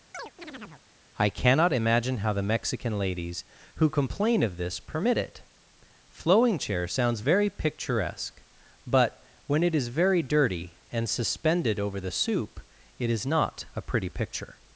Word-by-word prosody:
I 105 0 +3
cannot 135 - +4
imagine 120 0 +2
how 105 +1 0
the 100 -1 -2
Mexican 110 +1 -1
ladies, 90 -3 -4 0.3
who 155 - +4
complain 200 - +1
of 90 -6 -1
this, 90 0 -4
permit - - -1
it. - - -4 0.7
Flowing 210 +2 +4
chair 90 -7 -2
sounds 120 +3 0
very 205 - +3
picturesque, 125 - -3 0.4
but - - +2 0.2
when 150 +3 +1
it 175 -2 +2
is 130 -5 0
very 175 +7 +3
dirty, 95 - 0 0.2
and 115 -1 -1
suspended 125 - +1
over 100 -1 -3
the 95 -1 -6
soup, 90 - -1 0.4
it 120 -1 -1
is 115 0 -1
not 160 +3 0
a - - -5
pretty - - -2
picture. - - -6
120 Hz, 140 wpm, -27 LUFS, 100-155 Hz, 0.7 s, cannot